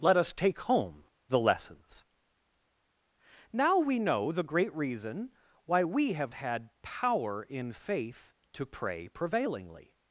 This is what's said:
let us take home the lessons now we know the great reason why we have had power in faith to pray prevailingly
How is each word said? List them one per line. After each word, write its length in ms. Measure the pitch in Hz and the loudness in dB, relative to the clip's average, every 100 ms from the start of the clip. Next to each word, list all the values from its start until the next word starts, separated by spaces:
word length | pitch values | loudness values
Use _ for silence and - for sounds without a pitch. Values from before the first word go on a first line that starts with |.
let 140 | 165 180 | 6 6
us 160 | 160 | 4
take 280 | - 190 - | 2 0 0
home 420 | - 247 95 73 - _ _ | 0 2 0 -10 -20 _ _
the 100 | 127 | 4
lessons 680 | 113 92 - 82 _ - _ _ _ _ _ _ _ _ _ _ _ _ _ - _ | 6 4 -2 -18 _ -20 _ _ _ _ _ _ _ _ _ _ _ _ _ -20 _
now 240 | 220 302 381 | 0 4 4
we 220 | 285 247 | 4 2
know 320 | 202 113 113 | 2 2 2
the 100 | 165 | -2
great 320 | 151 160 214 | 0 0 0
reason 580 | 156 143 117 107 147 254 _ _ _ | 0 -4 -4 -6 -8 -10 _ _ _
why 180 | - 180 | 0 2
we 300 | 170 240 294 | 2 0 0
have 200 | 156 135 | -2 -6
had 380 | - 131 117 113 _ | -6 -6 -6 -8 _
power 640 | - - 247 220 110 101 | -14 -2 0 0 -2 -6
in 300 | - 135 123 | -8 -8 -8
faith 600 | 110 - 190 113 123 - _ _ | -8 -4 -4 -4 -12 -20 _ _
to 120 | - | -10
pray 420 | 139 - 104 87 87 | -10 -6 -6 -6 -10
prevailingly 920 | - 165 226 262 113 90 80 - _ _ | -6 -2 -2 -2 -6 -10 -18 -20 _ _